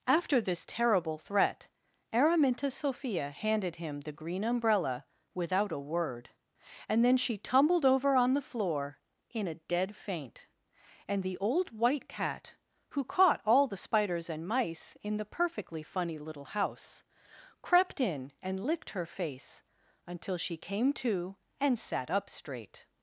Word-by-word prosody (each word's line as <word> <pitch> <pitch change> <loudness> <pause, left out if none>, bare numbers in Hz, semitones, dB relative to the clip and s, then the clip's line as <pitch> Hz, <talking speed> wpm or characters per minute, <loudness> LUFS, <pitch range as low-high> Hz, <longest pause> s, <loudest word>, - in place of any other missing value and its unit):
"After 280 -2 +4
this 180 -5 -3
terrible 185 -10 +1
threat, 200 +5 +1 0.4
Araminta 280 0 +4
Sophia 255 - -2
handed 200 +2 -1
him 155 -4 -6
the 150 - -7
green 170 +6 -5
umbrella 215 - +1 0.3
without 185 +3 +1
a - - -2
word; 140 -4 -3 0.6
and 225 +3 +4
then 250 +1 +6
she 245 -3 +2
tumbled 280 - +4
over 265 +1 +5
on 250 0 +5
the 285 - +2
floor 160 - -3 0.3
in 220 -5 -3
a 165 -1 -6
dead 180 +5 -1
faint, 165 - -7 0.6
and 200 -1 0
the 185 -1 -3
old 270 - +1
white 240 +5 +1
cat, - - -4 0.3
who 280 - -1
caught 365 +5 +4
all 265 +6 +6
the 195 - -7
spiders 180 -4 0
and 160 0 -5
mice 215 -8 -2
in 210 0 -2
the 215 - -3
perfectly 210 - -3
funny 170 -1 -3
little 150 -1 -10
house, 205 +4 -4 0.6
crept 360 -2 +4
in 145 - -1
and 190 +4 -4
licked 320 +3 -2
her 180 -4 -3
face, 160 -6 -7 0.4
until 175 +1 -4
she 170 0 -1
came 205 - 0
to 195 -8 -2 0.2
and 275 -3 +3
sat 130 - -4
up 200 +1 0
straight." 125 -8 -9
200 Hz, 150 wpm, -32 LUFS, 165-250 Hz, 0.6 s, then